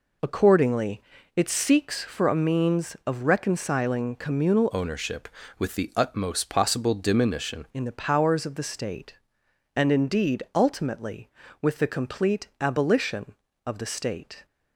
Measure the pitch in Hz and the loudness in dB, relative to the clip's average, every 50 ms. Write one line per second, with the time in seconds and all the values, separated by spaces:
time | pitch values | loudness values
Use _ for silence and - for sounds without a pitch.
0 | _ _ _ _ - 139 - - 214 202 196 175 139 123 120 117 110 104 104 - | _ _ _ _ -8 -6 0 6 8 8 8 8 6 2 2 0 -2 -2 -4 -8
1 | _ _ - - _ _ _ 175 170 - - - - - 277 294 294 - - - | _ _ -20 -20 _ _ _ -2 0 0 -2 -4 4 4 4 4 4 -2 -10 -10
2 | - - - - - 156 - 160 156 160 165 165 165 170 170 170 165 - - - | -10 -12 -4 0 0 2 2 2 2 2 2 2 2 2 2 0 -2 -6 -12 -8
3 | _ - 127 123 123 147 180 202 - 202 180 170 - - 147 131 123 123 127 120 | _ -6 -6 -2 2 2 2 2 2 -2 -2 -2 -2 -2 -2 0 0 0 -2 -2
4 | 120 123 123 _ - 147 143 139 151 175 202 220 226 - - 92 90 82 78 - | -2 -4 -6 _ -6 -4 -2 0 2 2 4 2 2 0 0 -2 -2 -4 -4 -6
5 | - - - - _ - _ - - - - _ 92 90 - - 90 - - 120 | -6 -8 -8 -8 _ -16 _ -20 -20 -20 -6 _ -4 -4 -2 -4 -4 -2 0 0
6 | 127 - - 107 95 90 85 - - _ - 104 98 - - 123 113 117 110 101 | 0 0 0 -4 -4 -2 -2 -4 -6 _ 2 2 2 2 0 0 0 0 -2 0
7 | 92 101 98 117 123 113 85 73 - - - 80 76 _ - 135 127 120 - - | 0 2 2 4 2 2 0 -4 -6 -8 -10 -10 -14 _ -10 -8 -8 -8 -8 -8
8 | - - 147 147 156 160 160 156 - 151 139 151 147 - - - 120 104 90 - | -2 0 2 2 2 2 0 0 -2 -6 -8 -8 -8 -8 -8 -8 -8 -8 -8 -10
9 | - - - _ _ _ _ _ _ _ _ _ _ _ _ 139 143 143 143 139 | -12 -18 -20 _ _ _ _ _ _ _ _ _ _ _ _ 0 2 4 4 4
10 | 139 139 190 214 214 151 127 113 - _ _ 170 226 285 - - 160 131 110 - | 2 2 0 0 2 0 0 -2 -6 _ _ 2 2 2 2 -2 -4 -4 -4 -6
11 | 113 107 98 - 117 _ _ - - - - _ - 151 147 - 151 - - - | -8 -10 -10 -10 -16 _ _ -20 -20 -20 -12 _ -2 -2 2 2 -2 -2 0 -6
12 | 127 123 - - 185 190 208 208 - _ _ _ 139 143 127 151 143 151 220 262 | -6 -6 -4 0 0 0 0 -2 -6 _ _ _ -2 0 0 2 2 4 2 2
13 | - - - 104 104 - - _ _ _ _ _ _ 123 113 104 117 - - - | 2 -4 -6 -8 -10 -12 -18 _ _ _ _ _ _ -8 -6 -6 -8 -8 -8 -4
14 | - 123 98 85 - _ - - - _ _ _ _ _ _ | -4 -4 -4 -6 -10 _ -20 -20 -20 _ _ _ _ _ _